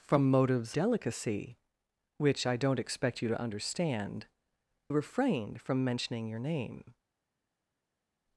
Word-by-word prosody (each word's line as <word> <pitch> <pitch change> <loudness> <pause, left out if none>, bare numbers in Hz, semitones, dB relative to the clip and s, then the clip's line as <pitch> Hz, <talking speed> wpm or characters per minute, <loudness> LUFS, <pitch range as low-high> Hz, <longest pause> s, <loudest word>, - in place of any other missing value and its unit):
From 140 -3 +5
motives 130 -3 +4
delicacy 125 - -1 0.6
(which 140 -3 +3
I 125 - +3
don't 135 -1 +2
expect 125 +1 -2
you 120 - 0
to 115 - -1
understand) 115 - -3 0.6
refrained 145 - 0
from 130 -3 0
mentioning 120 -2 -2
your 110 +1 -7
name. 145 -4 -5
130 Hz, 110 wpm, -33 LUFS, 115-145 Hz, 0.6 s, From